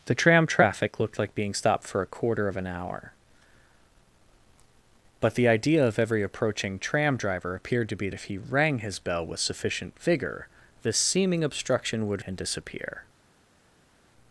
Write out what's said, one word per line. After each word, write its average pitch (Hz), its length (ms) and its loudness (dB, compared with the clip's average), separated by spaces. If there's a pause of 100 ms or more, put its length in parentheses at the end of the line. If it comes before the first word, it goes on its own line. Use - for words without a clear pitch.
The 127 80 4
tram 165 320 6
traffic 107 520 2
looked 110 200 -2
like 104 160 -2
being 101 180 -2
stopped - 340 0
for 101 140 0
a 92 60 -4
quarter 107 400 -2
of 95 100 -2
an 92 80 -4
hour; 90 480 -8 (2000)
but 113 160 2
the 123 120 4
idea 131 380 4
of 113 140 0
every 113 240 2
approaching 98 560 -2
tram 147 380 0
driver 92 360 -2
appeared 117 360 -2
to 107 60 -4
be 98 180 -4
if - 120 -12
he 101 120 -8
rang 131 400 0
his 101 220 -6
bell 85 280 -2
with - 140 -8
sufficient - 600 -4
vigor 110 460 -2 (360)
this 113 140 0
seeming 175 460 2
obstruction 113 640 -2
would 101 180 -2
and 95 100 -6
disappear. - 680 -8 (1300)